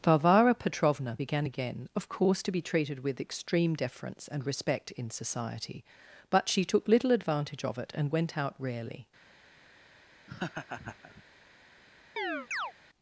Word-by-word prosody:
Varvara 180 Hz, +9 st, +8 dB
Petrovna 150 Hz, -, 0 dB
began 145 Hz, +2 st, -1 dB
again, 130 Hz, -2 st, -5 dB
of 210 Hz, -, -3 dB
course, 190 Hz, 0 st, +2 dB
to 205 Hz, -, -2 dB
be 180 Hz, -2 st, -1 dB
treated 150 Hz, -4 st, -1 dB
with 135 Hz, -1 st, -4 dB
extreme 170 Hz, -2 st, 0 dB
deference 130 Hz, -5 st, -6 dB
and 145 Hz, -3 st, -6 dB
respect 140 Hz, 0 st, -2 dB
in 120 Hz, -2 st, -8 dB
society, 115 Hz, -1 st, -6 dB, 0.4 s
but 190 Hz, +2 st, +4 dB
she 190 Hz, -3 st, +4 dB
took 205 Hz, +5 st, +2 dB
little 245 Hz, +4 st, +6 dB
advantage 150 Hz, -, 0 dB
of 125 Hz, -, -3 dB
it 120 Hz, -, -8 dB
and 150 Hz, -1 st, -1 dB
went 160 Hz, 0 st, 0 dB
out 140 Hz, -2 st, -2 dB
rarely. 125 Hz, -2 st, -7 dB
145 Hz, 125 wpm, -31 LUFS, 130-180 Hz, 0.4 s, Varvara